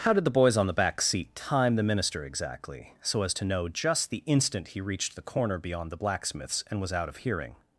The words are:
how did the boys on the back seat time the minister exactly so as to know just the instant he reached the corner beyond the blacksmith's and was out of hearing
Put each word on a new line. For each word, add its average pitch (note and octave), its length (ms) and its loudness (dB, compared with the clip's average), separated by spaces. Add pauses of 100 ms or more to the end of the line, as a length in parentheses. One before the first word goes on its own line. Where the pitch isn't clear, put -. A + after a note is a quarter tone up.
how A3+ 120 4
did F#3+ 120 4
the C#3 60 4
boys B2+ 260 8
on G2+ 80 6
the F#2 80 0
back F2+ 260 2
seat - 360 -2
time B2+ 400 2
the A2 80 2
minister G2+ 420 0
exactly C2+ 760 -10
so - 180 -2
as F#2 140 0
to - 100 -4
know F#2 240 0
just D#3 420 -2
the - 160 -6
instant C3+ 420 2
he - 120 -10
reached G2 340 -4
the F2+ 80 -12
corner G#2+ 360 -2
beyond E2+ 340 -6
the D#2+ 60 -10
blacksmith's F#2 720 -6
and G#2+ 100 -4
was F#2 140 -4
out E2+ 160 -2
of - 80 -14
hearing D#2+ 380 -4 (240)